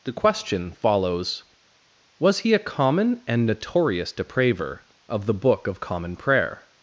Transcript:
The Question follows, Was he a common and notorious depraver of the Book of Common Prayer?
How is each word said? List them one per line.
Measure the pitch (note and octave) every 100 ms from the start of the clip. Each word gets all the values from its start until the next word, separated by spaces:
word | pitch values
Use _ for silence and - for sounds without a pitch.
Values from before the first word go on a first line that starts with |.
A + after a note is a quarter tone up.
The | -
Question | - G#3+ G#3+ - F#2+ F2
follows, | - A2 G#2 F#2 F2 F2+ - _ _ _ _ _ _ _ _
Was | F3+ G3
he | A3+
a | G#3
common | - - C3+ E3 A#3 A#3+ -
and | A#2+
notorious | A2+ A2 - F3 D#3 F2+ E2
depraver | - F#2+ - B2+ F#2 C#2+ - _ _ -
of | A2 G2+
the |
Book | G2+ C3 G#2+ -
of | F#2+
Common | - F2 F2
Prayer? | F2 - C3 D2 - _ _